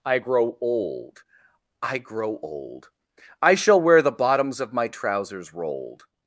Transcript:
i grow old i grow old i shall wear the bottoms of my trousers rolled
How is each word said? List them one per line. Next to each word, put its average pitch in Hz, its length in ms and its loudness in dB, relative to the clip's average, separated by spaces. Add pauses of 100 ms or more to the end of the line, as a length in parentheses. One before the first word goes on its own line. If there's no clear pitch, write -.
i 131 140 0
grow 120 460 0
old 92 640 -4 (580)
i 123 160 -6
grow 110 460 -8
old 67 480 -14 (500)
i 180 140 6
shall 190 260 6
wear 165 220 8
the 139 80 2
bottoms 131 480 0
of 120 140 -8
my 120 140 -2
trousers 101 680 -6
rolled 67 500 -8 (220)